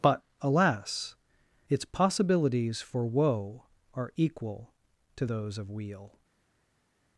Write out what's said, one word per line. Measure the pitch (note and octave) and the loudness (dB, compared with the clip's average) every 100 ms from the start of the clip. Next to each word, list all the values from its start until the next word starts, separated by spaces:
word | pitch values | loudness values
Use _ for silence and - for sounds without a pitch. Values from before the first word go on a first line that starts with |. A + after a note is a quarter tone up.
But, | D3 C3 _ _ | 6 4 _ _
alas! | C#3+ D3 F#3 G#2 - - - - _ _ _ _ _ | 2 4 4 2 -8 -10 -10 -14 _ _ _ _ _
its | C#3 | -2
possibilities | - - F#3+ - F#3 F3+ C#3+ A#2+ A#2 A2+ | -2 0 2 2 2 4 4 2 -2 -4
for | - B2+ A#2 | -6 -4 0
woe | B2 D3+ A2+ G2+ A#2 - _ _ | 2 2 0 -6 -14 -20 _ _
are | C3+ A#2+ | -10 -8
equal | - D#3+ - A2 G2+ A#2 _ _ _ _ | 0 -2 -2 -10 -10 -14 _ _ _ _
to | - | -6
those | A#2+ A2+ G#2 G#2 | -4 -2 -4 -8
of | G2 | -8
weal. | G#2+ G#2 G2 G2+ _ _ _ _ _ _ _ _ _ _ | -10 -10 -12 -18 _ _ _ _ _ _ _ _ _ _